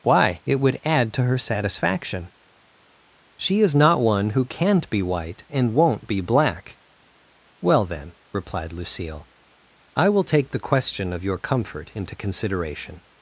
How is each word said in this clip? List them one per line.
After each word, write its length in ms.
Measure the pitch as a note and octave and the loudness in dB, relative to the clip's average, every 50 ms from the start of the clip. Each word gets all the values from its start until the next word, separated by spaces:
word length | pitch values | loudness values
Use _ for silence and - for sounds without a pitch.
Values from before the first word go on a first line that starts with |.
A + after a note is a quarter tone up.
| - | 4
"Why, 380 | A#2 C#3 F3+ E3+ G#2 F2 - _ | 4 4 4 4 2 0 -4 _
it 140 | C3 C#3 C3+ | -2 0 2
would 220 | C3+ C3+ B2+ - - | 2 0 0 0 -2
add 300 | D#3 D#3+ C#3 A#2+ A2+ - | 0 2 2 2 0 0
to 100 | - B2 | 0 0
her 140 | B2 B2 | 0 0
satisfaction. 920 | A#2 - - A2+ G#2 G2+ G2+ - - - E3+ F#3+ F3+ - - - F#2 F2 F2 _ _ _ _ _ _ _ _ _ _ _ _ _ _ _ _ _ _ _ _ _ | 0 -2 -2 -2 -2 0 0 0 0 0 0 0 -2 -4 -6 -8 -8 -8 -10 _ _ _ _ _ _ _ _ _ _ _ _ _ _ _ _ _ _ _ _ _
She 240 | - - - F#3+ G#3+ | -8 -2 0 2 4
is 140 | G#3+ F3+ C#3+ | 4 4 6
not 260 | C#3+ D3 D#3+ E3+ C3+ | 6 6 6 4 4
one 300 | B2 A2+ G#2 G2 G2 G#2+ | 2 2 2 2 0 0
who 160 | G2+ C3+ B2+ | 0 0 -2
can't 440 | - - - E3 G3 G#3 F3 - - | -2 -4 -2 0 2 2 2 2 0
be 140 | G#2+ G2+ F#2 | -2 -2 0
white 400 | F2+ F2+ F2 E2 E2 E2+ - - _ | 0 -2 -4 -4 -8 -10 -14 -14 _
and 240 | C#3+ C#3 B2 A2+ G#2+ | 0 0 0 2 4
won't 340 | C#3 E3+ D#3+ A2+ - - | 4 4 4 2 -2 -4
be 140 | - G#2 G2 | -4 -4 -2
black." 580 | F2+ F#2 A2+ C#3 D#3 B2 E2 E2 - - - _ _ _ _ _ _ _ _ _ _ _ _ _ _ _ _ _ | 0 2 2 4 4 2 -2 -4 -14 -20 -20 _ _ _ _ _ _ _ _ _ _ _ _ _ _ _ _ _
"Well, 220 | - F3 E3+ B2+ G2+ | 2 2 2 2 2
then," 280 | E2+ E2+ D2+ C#2+ D#2+ - _ _ _ | -2 -6 -10 -10 -14 -18 _ _ _
replied 400 | - G2 - - - F2+ D#2+ E2 | -6 -6 -6 -4 -6 -6 -6 -6
Lucille, 560 | E2+ E2+ F2 - - - F2+ D#2+ D#2 D2+ - _ _ _ _ _ _ _ _ _ _ _ _ _ _ | -8 -8 -8 -8 -6 -6 -6 -8 -8 -12 -14 _ _ _ _ _ _ _ _ _ _ _ _ _ _
"I 140 | - D#3+ G3+ | 0 2 2
will 140 | G#3 G3+ F3+ | 2 2 0
take 260 | - D#3+ D3 C3 - | 2 2 2 2 0
the 160 | - A#2 - | -6 -8 -2
question 460 | - C#3 C3 - - - - G2 F2+ | 0 0 0 0 -2 -6 -4 -4 -4
of 120 | F2 E2+ F2+ | -4 -4 -2
your 160 | G2 F#2+ F2 | -4 -4 -4
comfort 520 | - - C3+ B2+ G#2 - - - - - - | -2 -2 0 -2 -2 -4 -8 -12 -12 -10 -8
into 180 | A2 F#2+ - - | -8 -8 -8 -10
consideration." 880 | - - G2+ F#2 - - G2 F#2+ F2+ E2+ D#2 D2 - - - E2+ E2+ _ _ _ _ | -8 -6 -6 -4 -4 -4 -2 -2 -4 -4 -6 -8 -10 -12 -14 -16 -18 _ _ _ _